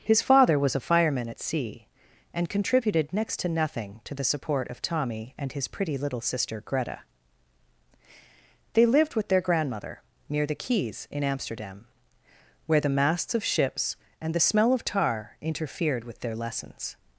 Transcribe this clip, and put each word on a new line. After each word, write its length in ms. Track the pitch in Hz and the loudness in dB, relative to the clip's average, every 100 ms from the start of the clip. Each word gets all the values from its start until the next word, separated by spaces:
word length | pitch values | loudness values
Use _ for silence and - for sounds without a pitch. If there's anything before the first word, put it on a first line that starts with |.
His 180 | - 220 | 4 2
father 360 | - 269 233 147 | 6 6 6 4
was 180 | 139 | 2
a 40 | 135 | 0
fireman 500 | - 170 165 135 117 | 2 4 4 0 -4
at 140 | 110 | -6
sea, 420 | - 160 117 - _ _ _ _ _ | -4 -4 -4 -8 _ _ _ _ _
and 140 | 165 175 | -4 -2
contributed 640 | 202 196 254 226 160 147 | 0 2 2 4 0 0
next 280 | 196 220 - | -2 -2 -2
to 80 | 175 | -2
nothing 520 | 165 156 - 101 104 - | 0 0 -2 -8 -12 -10
to 80 | |
the 100 | 131 | -4
support 460 | 131 139 - 139 127 | -2 -2 0 -2 -2
of 120 | 123 | -6
Tommy 520 | - 165 127 110 117 - | -4 -2 -2 -4 -8 -6
and 140 | 135 | -6
his 160 | 143 - | -4 -6
pretty 300 | - 175 135 | -4 -2 -2
little 240 | 139 120 | -2 -2
sister 400 | - 127 - 110 | -4 -4 -4 -6
Greta. 360 | - 135 147 - - _ _ _ _ _ _ _ _ _ _ - - _ _ _ _ | -2 -2 -2 -8 -14 _ _ _ _ _ _ _ _ _ _ -20 -20 _ _ _ _
They 120 | - 233 | 4 6
lived 300 | 277 311 226 | 6 4 0
with 120 | - | 2
their 140 | 190 | 2
grandmother, 580 | 180 165 151 110 80 - _ _ _ | 2 0 0 -4 -8 -12 _ _ _
near 160 | 147 147 | -2 0
the 100 | 143 | -4
quays 520 | - 240 117 - - | 0 0 0 -6 -8
in 140 | 147 | -4
Amsterdam, 600 | 143 135 - 113 101 98 110 _ _ _ _ _ _ _ - | -2 -2 -6 -8 -8 -12 -20 _ _ _ _ _ _ _ 0
where 140 | 151 | 2
the 100 | 143 | 4
masts 440 | 139 143 170 - | 2 2 0 0
of 100 | 226 | -2
ships 520 | - - 131 - - - _ _ | 0 0 0 0 -6 -6 _ _
and 120 | 160 | -4
the 60 | 165 | 2
smell 320 | - 214 233 | 4 4 4
of 120 | 254 | 2
tar 480 | - 202 151 113 107 _ | 0 0 0 0 -6 _
interfered 600 | 160 151 151 - 160 123 | -6 -4 -6 -2 -2 -2
with 160 | 120 - | -6 -6
their 140 | 120 113 | -4 -2
lessons. 600 | 117 - - - - - _ | -4 -6 -10 -10 -12 -12 _